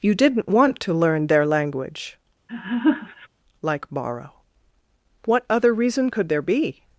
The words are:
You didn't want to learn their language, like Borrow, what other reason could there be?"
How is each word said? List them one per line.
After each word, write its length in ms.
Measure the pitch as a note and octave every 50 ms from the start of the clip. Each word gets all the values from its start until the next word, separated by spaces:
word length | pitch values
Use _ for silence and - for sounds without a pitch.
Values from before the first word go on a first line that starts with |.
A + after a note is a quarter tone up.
| -
You 120 | G#3 G#3+
didn't 340 | F#3 C4 D4 B3+ A3+ - -
want 300 | F#3+ A#3 C#4 C#4 A3+ -
to 160 | - G3+ E3+
learn 320 | E3 E3 E3 D#3+ D#3 D3+
their 180 | D3 D#3 D3+ D3
language, 720 | D3+ D3+ D3+ D3 D3 C#3 C3 C3 - D#3 - - - - _ _ _ _ _ _ - A#3 G#3 F#3 F#3+ A#3+ A#3+ - - - - - - - - - _ _ _ _ _ _ _
like 240 | - D#3+ D3+ C#3+ - _
Borrow, 400 | C#3+ C#3 B2 B2 A#2+ A#2+ C3+ C#3 _ _ _ _ _ _ _ _ _ _ _ _ _ _ _ _ _ _ -
what 200 | A3 A3+ B3 - -
other 240 | G#3+ A#3 A#3 A#3+
reason 380 | A3+ G#3+ A#3+ B3 A#3 C#4 B3+ B3+
could 200 | - A3+ F#3 D#3
there 120 | D#3 D3
be?" 400 | C#3+ D#3+ G3+ C#4 D#4+ E3 C3 _ _ _ _